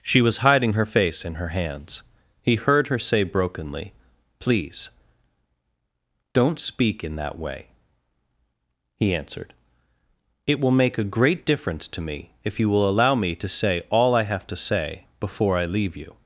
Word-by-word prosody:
She 130 - +5
was 115 -2 +4
hiding 135 -4 +5
her 110 +1 +2
face 85 -6 +2
in 85 -1 -8
her 85 +1 -6
hands. 80 -5 -5 0.4
He 120 - +3
heard 140 +6 +3
her 130 -4 -1
say 110 -2 +2
brokenly: 90 -5 -4 0.5
"Please... 110 - -1 1.4
don't 135 +5 +3
speak 115 -9 0
in 80 -1 -7
that 75 -2 -6
way." - - -9 1.3
He 100 -3 +2
answered: 80 -5 -6 0.9
"It 145 -1 +2
will 130 -2 +2
make 130 -1 +3
a 110 - 0
great 125 - +2
difference 85 - -1
to 85 - -7
me 75 -3 -9
if 105 +1 -5
you 110 -2 +3
will 100 -1 +3
allow 120 +7 +4
me 90 -8 -1
to 90 +4 -7
say 90 -2 +1
all 120 +3 +4
I 115 - +4
have 100 -3 -5
to - - -7
say - - -2
before 100 -1 -1
I 90 - 0
leave 95 0 -2
you. - - -14
105 Hz, 165 wpm, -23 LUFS, 85-125 Hz, 1.4 s, She